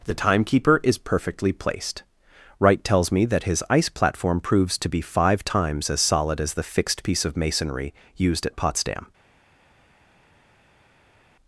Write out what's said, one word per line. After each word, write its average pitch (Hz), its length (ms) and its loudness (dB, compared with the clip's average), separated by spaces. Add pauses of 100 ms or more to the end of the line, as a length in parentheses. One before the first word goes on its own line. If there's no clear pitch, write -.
The 98 100 -4
timekeeper 110 680 2
is 123 140 2
perfectly - 540 -2
placed. - 520 -8 (560)
Wright 98 240 4
tells 92 280 2
me 98 140 4
that 113 180 -2
his 85 260 -2
ice 156 200 2
platform 87 500 0
proves 95 400 2
to - 100 -4
be 82 120 -2
five 92 420 2
times 76 460 -2
as 71 120 -2
solid 78 380 0
as 73 140 -4
the 80 100 -4
fixed - 400 -4
piece - 220 -2
of 80 120 -4
masonry 76 560 -4 (220)
used 87 300 0
at - 100 -4
Potsdam. - 520 -4 (2500)